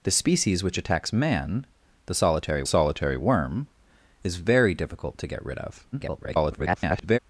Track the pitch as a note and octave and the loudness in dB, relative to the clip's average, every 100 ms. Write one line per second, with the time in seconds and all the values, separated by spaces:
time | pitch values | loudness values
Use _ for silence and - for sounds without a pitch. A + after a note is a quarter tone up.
0 | - - C#3+ F3 A2 F2+ F#2 F2+ - E2 | 0 2 2 2 2 0 -2 -4 -2 -2
1 | - G#2+ D#3 G2 C#2 G#2+ - _ _ _ | 0 -2 0 -2 -2 -6 -8 _ _ _
2 | - F2+ F2+ D#2 - D2 C#2 F2+ D2+ D2 | -8 2 4 2 0 -2 2 4 2 2
3 | C#2+ C2 F2+ A2+ C2 F#2 C#3+ _ _ _ | -2 0 2 2 0 -4 -8 _ _ _
4 | _ _ F#2+ F2 E2+ B2+ A2+ E2+ D#2 - | _ _ -6 -2 2 4 4 2 -6 -6
5 | C#2+ - - - - C2 - - - C#3 | -10 -8 -10 -8 -8 -8 -10 -12 -12 -10
6 | - D#2 - E2 D2+ - D#2 E2+ D#2+ - | -8 -8 -2 0 0 0 -2 0 0 -2
7 | F2 A#2 | 2 2